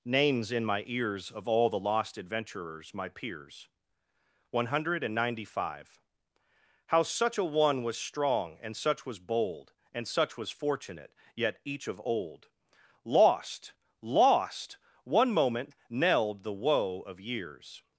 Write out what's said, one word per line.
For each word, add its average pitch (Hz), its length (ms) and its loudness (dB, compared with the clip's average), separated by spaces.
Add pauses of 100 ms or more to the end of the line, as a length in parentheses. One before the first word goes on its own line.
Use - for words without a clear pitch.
Names 123 480 2
in 117 140 0
my 104 220 0
ears 113 420 -4
Of 104 180 -10
all 117 220 4
the 104 100 0
lost 107 380 -2
adventurers 90 760 -8
my 95 140 -6
peers 80 600 -14 (840)
one 120 180 0
hundred 151 420 -2
ninety 113 560 -2
five 73 360 -12 (880)
How 165 160 4
such 233 340 0
a 202 60 2
one 147 400 4
was 117 160 -2
strong, 113 640 0
and 113 120 -8
such - 300 0
was 113 140 -8
bold, 92 540 -2 (200)
And 117 140 -6
such - 300 0
was 107 120 -8
fortunate, 131 640 -6 (220)
yet 113 300 -2
each 139 220 -8
of 95 160 -6
old 92 440 -4 (580)
Lost, - 680 2 (280)
lost! 135 760 2 (260)
one 226 280 4
moment 135 420 2 (160)
knelled 117 540 2
the 107 80 -4
woe 101 500 0
of 90 180 -12
years. 95 640 -10 (160)